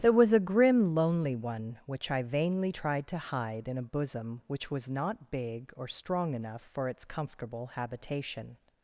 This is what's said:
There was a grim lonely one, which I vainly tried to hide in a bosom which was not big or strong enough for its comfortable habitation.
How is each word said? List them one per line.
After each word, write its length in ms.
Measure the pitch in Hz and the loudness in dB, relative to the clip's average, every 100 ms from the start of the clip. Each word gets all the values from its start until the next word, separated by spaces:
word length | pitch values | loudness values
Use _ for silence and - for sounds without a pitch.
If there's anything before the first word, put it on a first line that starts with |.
There 100 | 233 | 8
was 220 | 226 226 | 8 8
a 60 | 220 | 6
grim 560 | 180 202 254 247 190 | 4 6 8 8 6
lonely 400 | 160 165 170 151 | 4 4 2 0
one, 420 | 120 117 113 110 117 | -2 -4 -4 -6 -10
which 240 | - 135 - | -10 -8 -2
I 140 | 135 | -2
vainly 480 | 120 143 170 185 190 | 0 0 0 0 -2
tried 360 | - 151 143 143 | -2 -2 -2 -4
to 100 | 175 | -8
hide 500 | - 131 113 113 113 | -4 -4 -4 -6 -4
in 100 | 127 | -6
a 40 | |
bosom 580 | 120 147 143 117 113 117 - | -4 -4 -2 -4 -8 -10 -6
which 240 | 143 - | -6 -4
was 180 | 143 123 | -6 -4
not 400 | 135 165 233 - | -4 -4 -6 -8
big 440 | 135 117 117 127 - | -6 -4 -6 -10 -12
or 120 | 127 | -10
strong 460 | - - 180 170 | -10 -4 -2 0
enough 280 | 123 113 113 | -2 -6 -10
for 260 | - - 131 | -10 -4 -4
its 160 | - | -6
comfortable 680 | - - 147 - 156 117 123 | -8 -6 -6 -8 -10 -8 -8
habitation. 800 | - 120 123 - 143 139 - 113 120 _ _ | -8 -8 -8 -6 -6 -6 -10 -12 -16 _ _